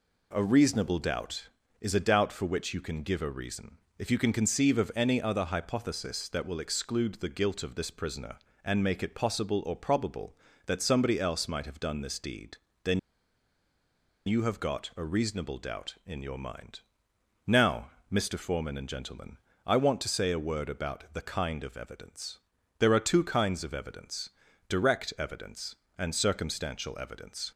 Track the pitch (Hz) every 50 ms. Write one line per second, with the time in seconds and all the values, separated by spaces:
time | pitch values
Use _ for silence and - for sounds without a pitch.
0 | _ _ _ _ _ _ - 104 101 98 120 143 147 127 113 110 92 - 87 82
1 | - 85 65 58 55 - - - - - _ _ _ _ _ _ - 104 92 101
2 | 85 110 107 104 101 - - - 101 85 90 - - - - 87 - - 82 78
3 | 71 - 92 80 80 73 67 65 62 62 - - - - - _ _ _ _ -
4 | 95 - 123 117 - 117 107 120 107 104 - - 139 139 127 113 101 - - 113
5 | 120 127 127 123 - 110 104 101 92 82 95 85 - - - 117 - 90 82 -
6 | - 64 - - - - - 87 82 92 87 80 76 - - - - - 117 120
7 | 120 110 92 - - 82 67 - 101 101 90 - - 71 60 - 80 - - -
8 | 85 78 69 73 60 57 62 - _ _ _ _ - 95 101 101 98 98 90 -
9 | 95 - - - 123 120 - - 110 98 104 101 - - 85 - - - 143 139
10 | 113 85 - - 50 - - _ _ - _ _ _ - 92 90 - - 131 127
11 | 123 120 113 78 92 87 85 - - - 82 73 73 76 69 - - 80 76 73
12 | 69 67 - - - 69 58 50 55 55 - - _ _ _ _ _ 92 92 92
13 | _ _ _ _ _ _ _ _ _ _ _ _ _ _ _ _ _ _ _ _
14 | _ _ _ _ _ 101 107 117 113 117 101 - - 78 71 - - - - -
15 | 82 78 87 107 117 104 101 98 78 71 67 64 - 64 58 50 50 - - _
16 | _ 95 85 69 69 67 65 67 65 62 - - - - - - _ _ _ _
17 | _ _ _ _ _ _ _ _ _ - 113 123 120 92 65 58 - - - -
18 | _ _ 92 101 - - - 87 - - 90 82 80 76 69 69 67 - - 67
19 | 64 - 69 - - - - - _ _ _ _ _ - 104 131 135 143 127 95
20 | - - - - 101 90 87 82 76 80 80 76 73 71 69 - 73 71 67 -
21 | - - - - - - - 101 90 82 80 73 - 67 - 58 60 - - -
22 | - 50 _ - - - - _ _ _ _ _ _ _ _ _ 113 110 110 110
23 | - - - 175 170 - - 123 110 98 90 85 82 73 69 67 - 64 - 50
24 | - - - - - - _ _ _ _ _ _ _ _ 98 92 107 135 127 -
25 | - - - - 78 73 - - - 50 - - - - - _ _ _ _ -
26 | 95 82 80 - - 104 90 - - 80 - - 78 71 62 - - - - -
27 | 65 - - - - 50 - - - - _